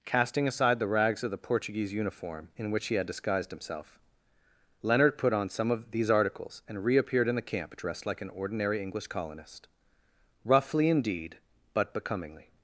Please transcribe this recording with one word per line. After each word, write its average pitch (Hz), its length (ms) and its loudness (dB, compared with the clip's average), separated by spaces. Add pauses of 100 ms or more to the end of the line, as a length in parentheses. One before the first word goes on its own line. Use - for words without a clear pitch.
Casting 131 420 2
aside 123 320 2
the 110 80 0
rags 107 360 2
of 117 80 -2
the 98 60 -4
Portuguese 104 560 -2
uniform 87 640 -6
in 107 140 -4
which 107 160 -2
he 117 80 0
had 92 100 0
disguised 92 460 -4
himself, - 480 -12 (840)
Leonard 135 360 4
put 120 160 4
on 101 160 0
some 110 200 -2
of 117 200 -2
these 113 200 0
articles - 580 2
and 98 160 -8
reappeared 127 440 2
in 120 80 0
the 117 60 -2
camp 85 340 -6
dressed - 300 -6
like 101 160 -4
an 95 80 -8
ordinary 101 520 -2
English 95 260 -8
colonist, 80 600 -8 (760)
roughly 139 440 4
indeed, 107 500 0 (360)
but 104 180 2
becomingly. 82 580 -6 (140)